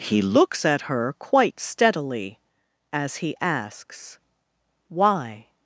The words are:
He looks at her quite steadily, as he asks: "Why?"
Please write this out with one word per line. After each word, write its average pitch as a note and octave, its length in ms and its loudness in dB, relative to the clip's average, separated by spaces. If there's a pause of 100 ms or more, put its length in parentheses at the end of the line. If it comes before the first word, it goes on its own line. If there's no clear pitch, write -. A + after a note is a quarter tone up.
He - 220 2
looks A2+ 420 2
at D3+ 240 0
her B2 300 -2
quite C4 400 2
steadily, C3+ 800 0 (520)
as C#3+ 260 -4
he D#3 220 -6
asks: - 760 -6 (720)
"Why?" D#3+ 600 -2 (160)